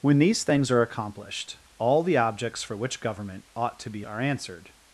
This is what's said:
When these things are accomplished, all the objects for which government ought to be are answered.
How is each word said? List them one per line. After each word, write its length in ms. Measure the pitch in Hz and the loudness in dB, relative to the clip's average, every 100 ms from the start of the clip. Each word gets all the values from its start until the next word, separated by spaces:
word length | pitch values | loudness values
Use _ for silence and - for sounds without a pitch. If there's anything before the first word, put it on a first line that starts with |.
When 160 | 143 143 | 6 6
these 260 | 170 226 | 6 4
things 280 | - 143 131 | 2 2 4
are 100 | 123 | 4
accomplished, 760 | 117 - 107 101 101 - - - _ - | 2 0 -8 -8 -12 -12 -12 -16 _ -2
all 240 | 117 147 | 2 2
the 160 | 170 143 | 4 2
objects 460 | 113 104 117 - | 2 0 -6 -6
for 160 | - 104 | -10 -6
which 240 | 123 - | -6 -4
government 420 | 117 104 101 95 - | -6 -6 -10 -12 -14
ought 280 | - 120 - | -4 -4 -4
to 80 | 123 | -12
be 120 | 104 | -10
are 160 | 104 107 | -8 -4
answered. 500 | 135 131 - 87 90 - _ | -2 -2 -6 -14 -18 -20 _